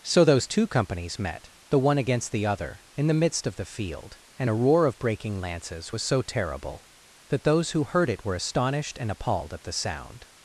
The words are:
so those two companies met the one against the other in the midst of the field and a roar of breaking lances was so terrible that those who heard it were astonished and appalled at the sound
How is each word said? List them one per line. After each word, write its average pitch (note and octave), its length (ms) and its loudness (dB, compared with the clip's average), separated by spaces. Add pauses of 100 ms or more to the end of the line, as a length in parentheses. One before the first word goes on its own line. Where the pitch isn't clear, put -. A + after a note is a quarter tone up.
so - 200 6
those C#3+ 240 6
two G#3+ 200 2
companies F2+ 520 -2
met F2 320 -6 (180)
the D3 100 6
one C#3+ 180 4
against B2 340 0
the G#2 140 -2
other G2 380 -4 (120)
in C#3+ 120 0
the D#3+ 60 4
midst D#3+ 320 2
of A2+ 100 -4
the G2+ 100 -8
field E2 520 -8 (200)
and B2+ 120 0
a A2 60 2
roar C#3+ 320 6
of A#2+ 120 0
breaking G#2+ 420 -2
lances E2+ 520 -8
was A2+ 120 -6
so C3+ 200 0
terrible D#2 640 -6 (440)
that C#3 140 -2
those D#3+ 280 2
who D3+ 120 0
heard F3 240 2
it G2 160 -4
were G2 100 -2
astonished C3+ 680 -2
and A#2 100 -4
appalled F2+ 420 -2
at - 120 -12
the F2+ 80 -8
sound F2 540 -8 (180)